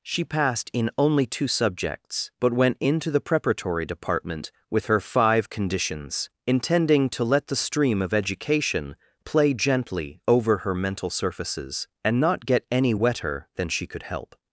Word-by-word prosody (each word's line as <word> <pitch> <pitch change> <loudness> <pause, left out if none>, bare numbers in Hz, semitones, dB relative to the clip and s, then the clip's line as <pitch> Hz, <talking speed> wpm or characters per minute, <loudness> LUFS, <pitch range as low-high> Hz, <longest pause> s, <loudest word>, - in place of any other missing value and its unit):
She 170 - -2
passed 145 -8 -1
in 115 -2 0
only 145 -1 +4
two 135 +4 -3
subjects, 110 -7 -2
but 125 -1 +3
went 130 0 +3
into 155 +3 0
the 145 -1 +2
preparatory 90 - -1
department 80 0 -5 0.2
with 110 0 0
her 110 -2 +4
five 110 0 +3
"conditions," 90 -8 -3 0.2
intending 150 +2 +4
to 120 - -2
let 140 +5 +2
the 140 - -3
stream 130 -8 +1
of 95 +2 -3
education 100 - 0 0.3
play 145 -2 +4
gently 120 - -1
over 115 -4 +4
her 95 0 -2
mental 95 +1 -3
surfaces 65 0 -4 0.2
and 110 +3 +2
not 165 +5 +1
get 125 -2 +2
any 125 -2 +3
wetter 105 - -1
than - - -2
she - - -2
could - - -11
help. - - -9
120 Hz, 155 wpm, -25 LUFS, 95-140 Hz, 0.3 s, only